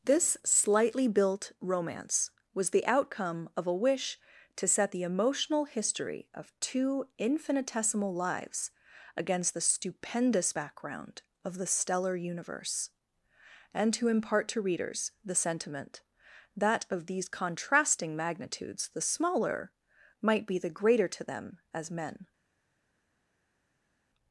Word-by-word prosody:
This 285 +6 +5
slightly 225 +5 +5
built 200 -3 +2
romance 180 -3 -1 0.2
was 190 -2 +1
the 200 - +3
outcome 190 -10 0
of 180 0 -4
a 175 - +2
wish 260 +8 +1 0.4
to 195 - -3
set 200 +1 +5
the 180 -1 -5
emotional 265 - +1
history 225 -6 -3
of - - -15
two 265 0 -1
infinitesimal 235 - 0
lives 180 +1 -3 0.5
against 180 -2 0
the 170 - -5
stupendous 190 +4 +2
background - - -9 0.2
of 185 -1 -7
the 190 - -4
stellar 185 +1 +1
universe, 175 -1 -5 0.8
and 215 +2 +2
to 235 +1 +1
impart 220 -1 +1
to 230 - -1
readers 185 +3 -2
the 185 -2 -6
sentiment 165 -5 -2 0.5
that 215 +2 +2
of 175 -4 -4
these 185 -1 -5
contrasting 180 - +2
magnitudes 165 +1 -5
the - - -9
smaller 345 +3 0 0.5
might 220 0 +3
be 185 -3 -2
the 175 -1 -5
greater 210 +3 +4
to 175 - -8
them 225 -6 -10
as 160 -1 -7
men. 170 +2 -8
195 Hz, 120 wpm, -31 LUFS, 180-235 Hz, 0.8 s, This